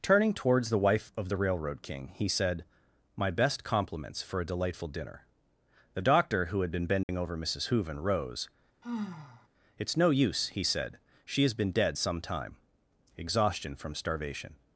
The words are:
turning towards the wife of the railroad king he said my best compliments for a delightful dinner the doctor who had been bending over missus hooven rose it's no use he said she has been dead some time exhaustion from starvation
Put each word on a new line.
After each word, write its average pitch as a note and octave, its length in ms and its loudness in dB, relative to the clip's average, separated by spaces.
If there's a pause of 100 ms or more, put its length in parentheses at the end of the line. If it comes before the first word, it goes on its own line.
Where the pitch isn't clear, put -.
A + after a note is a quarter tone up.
turning G3+ 320 6
towards B2+ 380 2
the A2 80 4
wife G2 360 4
of F#2+ 140 -4
the G2 80 0
railroad F2 460 0
king C2+ 320 -8
he G#2 120 -2
said F2+ 360 0 (520)
my G2 140 0
best A#2 340 0
compliments F2+ 600 -2
for F#2 180 -4
a F2 40 -2
delightful F2+ 420 -4
dinner - 400 -10 (680)
the F#2+ 80 -4
doctor G#2+ 460 2
who F#2+ 160 0
had F2 80 0
been F2 160 -2
bending F#2+ 320 0
over F2 180 -4
missus D#2+ 300 -4
hooven D#2+ 340 -2
rose D2 480 -4 (1300)
it's - 180 -4
no E3+ 140 6
use C3 380 2
he G2 140 -4
said C2+ 360 -2 (260)
she - 180 0
has C3 120 2
been G#2 180 0
dead F2 260 2
some E2+ 240 -2
time C#2+ 360 -6 (600)
exhaustion E2+ 600 0
from D2+ 180 -10
starvation D2+ 600 -6 (200)